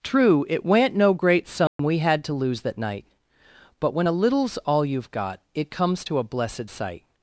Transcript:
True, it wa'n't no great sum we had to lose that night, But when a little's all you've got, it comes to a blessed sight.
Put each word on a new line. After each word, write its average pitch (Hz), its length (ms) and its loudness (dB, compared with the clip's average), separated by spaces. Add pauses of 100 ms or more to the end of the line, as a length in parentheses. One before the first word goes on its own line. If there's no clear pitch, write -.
True, 202 460 4
it 160 160 -2
wa'n't 208 300 2
no 202 180 4
great 180 340 2
sum - 360 -2
we 160 160 0
had 156 240 2
to 156 100 -6
lose 131 280 -2
that - 160 -6
night, 104 280 -6 (760)
But 120 140 0
when 170 140 0
a 170 80 2
little's 247 460 0
all 147 260 0
you've 135 260 -4
got, 95 300 -6 (140)
it 151 160 -4
comes 180 340 -2
to 151 160 -4
a 123 60 -2
blessed 117 460 -6
sight. 92 360 -10 (180)